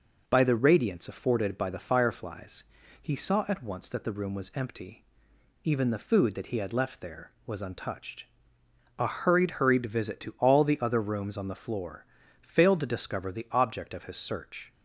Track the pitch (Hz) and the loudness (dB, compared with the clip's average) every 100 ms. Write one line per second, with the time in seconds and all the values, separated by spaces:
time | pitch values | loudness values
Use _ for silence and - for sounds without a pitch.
0 | _ _ _ 127 127 117 135 170 113 87 | _ _ _ 2 4 6 6 6 2 -4
1 | - - 131 120 101 95 95 92 - 127 | -12 -4 0 2 0 -2 -4 -4 2 4
2 | 120 - 87 - - - - _ - - | 4 0 -12 -12 -12 -12 -14 _ -20 -14
3 | - 139 - 202 208 190 113 95 - 117 | -6 -4 0 0 0 -6 -4 -8 -6 -6
4 | - 104 101 98 95 139 127 - 95 - | -4 -4 -4 -6 -6 -6 -8 -8 -14 -16
5 | _ _ _ _ _ _ 165 139 127 110 | _ _ _ _ _ _ -2 2 2 0
6 | - 220 120 98 95 117 98 120 131 - | 2 4 4 0 -6 -6 -2 -2 -4 -6
7 | 87 80 - _ - 101 95 92 - - | -14 -14 -20 _ -10 -6 -6 -8 -8 -8
8 | - - - _ _ _ _ _ _ - | -12 -14 -20 _ _ _ _ _ _ -4
9 | 120 - - 175 180 - 131 127 117 113 | -4 0 2 4 2 2 2 2 2 -4
10 | 104 - 110 - 127 139 147 147 117 117 | -4 -6 -10 0 4 6 4 0 0 0
11 | 104 104 101 101 98 92 - 107 85 76 | 0 -4 -4 -6 -6 -8 -6 -6 -6 -12
12 | _ _ _ _ - - 180 185 131 117 | _ _ _ _ -2 4 6 4 0 -4
13 | - 98 92 98 - 123 123 98 85 90 | -4 -4 -4 -8 -2 2 2 0 -10 -12
14 | - - - 92 - - - _ | -10 -4 -4 -4 -8 -16 -18 _